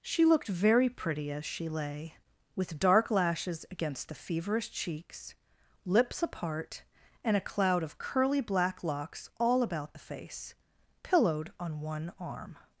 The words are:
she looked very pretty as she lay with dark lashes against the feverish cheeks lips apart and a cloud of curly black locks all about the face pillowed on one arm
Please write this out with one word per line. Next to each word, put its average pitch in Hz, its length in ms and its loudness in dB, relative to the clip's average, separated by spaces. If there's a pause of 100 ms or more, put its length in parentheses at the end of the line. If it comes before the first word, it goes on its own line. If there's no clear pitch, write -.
she - 240 4
looked 320 220 6
very 214 420 4
pretty 151 420 -4
as 147 140 -6
she - 240 -6
lay 151 460 -6 (400)
with 160 240 -4
dark 190 320 6
lashes 175 580 0
against - 400 -4
the 143 60 -8
feverish 190 560 -4
cheeks - 640 -8 (500)
lips 220 380 2
apart 160 580 -6 (420)
and 208 140 2
a 185 100 -2
cloud 185 360 2
of - 160 -10
curly 269 420 0
black 185 420 -2
locks 147 460 -6 (100)
all 247 220 4
about 165 320 -4
the - 60 -18
face - 560 -12 (480)
pillowed 165 560 2
on 156 220 -6
one 156 380 -6
arm 147 360 -10 (240)